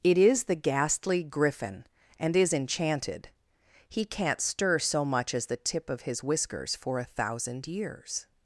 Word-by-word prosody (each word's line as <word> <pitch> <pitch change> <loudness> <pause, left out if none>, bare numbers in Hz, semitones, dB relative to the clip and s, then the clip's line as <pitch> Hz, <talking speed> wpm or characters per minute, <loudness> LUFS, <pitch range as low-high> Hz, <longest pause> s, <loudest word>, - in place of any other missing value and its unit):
It 180 0 +6
is 230 +7 +7
the 185 - +1
Ghastly 155 +4 +1
Griffin 145 - -1 0.3
and 160 +2 -1
is 185 -2 +6
enchanted. 150 0 -1 0.6
He 220 - -2
can't 205 -1 -1
stir 180 -5 +3
so 150 -2 +2
much 125 -3 0
as 120 -1 -1
the 120 - -4
tip 160 +6 -3
of 125 -2 -5
his 125 -1 -5
whiskers 150 +3 -1
for 130 0 -4
a 125 - -4
thousand 120 +4 -4
years. 195 +6 -6
150 Hz, 165 wpm, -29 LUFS, 125-180 Hz, 0.6 s, is